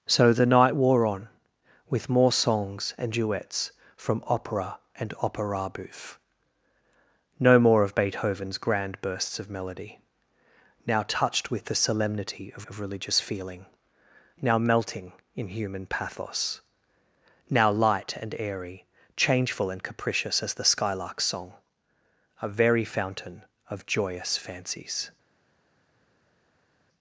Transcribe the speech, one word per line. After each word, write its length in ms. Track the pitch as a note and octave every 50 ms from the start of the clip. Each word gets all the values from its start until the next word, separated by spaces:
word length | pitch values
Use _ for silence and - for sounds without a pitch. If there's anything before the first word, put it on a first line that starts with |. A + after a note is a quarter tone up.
| _
So 280 | - - - B2 A#2+ A#2
the 120 | A#2 B2
night 300 | B2 B2+ B2 B2+ C3 B2
wore 300 | C#3+ C3 B2+ C3 A#2+ A2+
on, 240 | G#2+ G2+ F#2+ G#2 - _ _ _ _ _ _ _ _ _ _ _ _
with 200 | C3+ A#2 - -
more 220 | B2+ B2 B2+ B2+
songs 640 | A#2+ - - B2 A2 G#2+ G2+ G2 G2+ G2 - - -
and 160 | - B2+ A2+ A2
duets 580 | A#2 A2+ G#2+ G2+ F#2 - _ - - - - _ _ _ - _
from 280 | - - - A2 A#2 -
opera 520 | - B2 A2+ - - A#2 G2+ F#2 F#2+ - - _ _ _ -
and 140 | B2 G#2 - -
opera 480 | - G#2+ - - G#2+ G#2 G2+ F#2+ F#2+ F#2+
bouffe. 480 | - - F#2+ - - - - - - _ _ _ _ _ _ _ _ _ _ _ _ _ _ _ _ _ _ _ _ _ _ _ _ _
No 200 | C3 B2+ B2 B2
more 240 | A#2+ A#2 A2+ G#2+ G2+
of 120 | G2 -
Beethoven's 640 | - G2+ G2 - - - G#2 G2 F#2+ G2 F#2+ F#2
grand 420 | - - A#2 G#2+ G2+ G2 G2 F#2 _
bursts 380 | - G2 F#2 F2+ - - - -
of 100 | G2 G2+
melody, 520 | G2+ F#2+ F#2 F#2 F#2 F#2+ G2 G#2+ - _ _ _ _ _ _ _ _ _ _ _ _ _ _ _ _ _ _
now 180 | - A2+ G#2+ G#2
touched 440 | - - - C3+ B2 - - - -
with 140 | B2 G2+ -
the 100 | - A2
solemnity 760 | - - - A2 G#2+ G#2+ G#2 G#2+ G#2 G2 - - - F#2+ G2 -
of 120 | - G#2 -
of 120 | G2+ G#2
religious 400 | G#2 F#2+ G2 F#2+ - - - -
feeling, 460 | - - A2 F#2+ F#2 F#2 F2+ F#2 G2 - _ _ _ _ _ _ _ _ _ - _ _ _ _
now 180 | C#3+ B2 A2+ A2+
melting 540 | A#2 A#2 A#2 A#2 A2+ - - G#2 F#2 F2+ - _ _ _ _
in 140 | - A#2 F#2+
human 380 | F#2 A2+ G#2+ F#2+ G2 F#2+ F#2+
pathos, 760 | - - - G2+ F2+ - - - - - - - - - - _ _ _ _ _ _ _ _ _ _ _ _ _ _ _ _ _ _
now 220 | C3+ A#2+ A2 G#2+
light 440 | G#2 G#2+ A2 A2 G#2 F#2+ - - -
and 180 | - A2+ A2 - G#2
airy, 460 | A2 G#2 G2 F#2+ F2+ F2+ F#2 F#2+ _ _ _ _ _ _ _
changeful 540 | - - - C3 B2+ B2+ A#2+ - - G#2 F#2
and 120 | F#2+ F#2
capricious 600 | - - - - - A#2+ G2+ - - G2+ - -
as 120 | - G2+ -
the 100 | - G2
skylark's 600 | - - - A2+ G2+ F#2+ F#2+ F2+ F2+ - - -
song, 300 | - - F#2+ F2+ F#2 - - _ _ _ _ _ _ _ _ _ _ _ _ _ _ _ _
a 80 | - G#2+
very 360 | G#2 G#2+ A#2 A#2 A#2 A#2 A2
fountain 600 | - - A2+ G2 F#2+ G2 - - F#2 F2 - - _ _ _ _ -
of 160 | G#2+ G2 -
joyous 500 | - - A2 G2+ F#2 F2+ F2+ - - -
fancies. 760 | - - - F#2 F2+ F2 - - F2 F2 - - - - - _ _ _ _ _ _ _ _ _ _ _ _ _ _ _ _ _ _ _ _ _ _ _ _ _ _ _ _ _ _ _ _ _ _ _ _ _ _